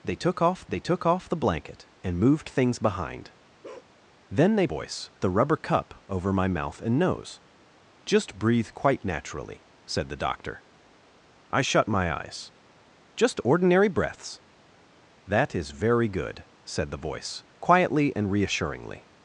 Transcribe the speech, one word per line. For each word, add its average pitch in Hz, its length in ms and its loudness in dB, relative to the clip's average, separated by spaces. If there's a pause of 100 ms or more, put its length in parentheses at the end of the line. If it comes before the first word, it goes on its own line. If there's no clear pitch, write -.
They 190 120 -4
took - 260 -2
off 180 260 0
they 180 120 -4
took - 260 -2
off 180 240 0
the 160 140 -2
blanket, - 440 -2 (160)
and 87 160 -2
moved 135 300 4
things 123 300 0
behind. 90 520 -4 (1000)
Then 143 260 4
they 185 160 4
voice - 400 -8 (100)
the 104 80 2
rubber 131 280 4
cup - 520 -4
over 95 240 0
my 95 140 2
mouth 78 340 -4
and 117 180 0
nose. 92 400 -2 (680)
"Just 202 320 0
breathe 113 340 2
quite - 320 0
naturally," 71 580 -6 (240)
said 78 220 -4
the 71 140 -8
doctor. 64 400 -6 (880)
I 131 120 0
shut - 260 2
my 92 240 0
eyes. - 400 -10 (640)
"Just - 280 2
ordinary 180 440 6
breaths. - 520 -4 (880)
That 107 280 2
is 76 280 -6
very 117 260 4
good," 80 360 -6 (200)
said 76 280 -4
the 71 120 -8
voice, - 400 -8 (160)
quietly 160 540 4
and 104 160 0
reassuringly. 69 800 -2 (160)